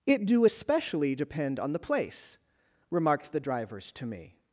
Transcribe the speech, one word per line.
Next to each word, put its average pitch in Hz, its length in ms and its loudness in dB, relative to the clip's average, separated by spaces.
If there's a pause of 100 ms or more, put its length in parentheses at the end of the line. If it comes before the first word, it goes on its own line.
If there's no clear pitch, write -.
"It 262 200 4
do 233 200 6
especially 185 720 2
depend 139 440 -4
on 139 140 -2
the 170 60 -2
place," - 580 -4 (520)
remarked 160 440 0
the 151 80 -2
drivers 117 520 -6
to 127 140 -10
me. 87 320 -12 (140)